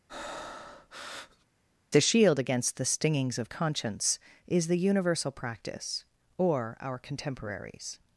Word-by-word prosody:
The 145 - +9
shield 185 -4 +7
against 125 -2 0
the 130 - -3
stingings 135 -3 +1
of 120 -2 -6
conscience 130 - 0 0.3
is 170 0 +1
the 175 0 +2
universal 180 -6 +2
practice, 115 - -7 0.3
or 135 -11 +1
our 130 -1 -6
contemporaries. 130 -8 -9
140 Hz, 105 wpm, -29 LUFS, 125-170 Hz, 0.3 s, The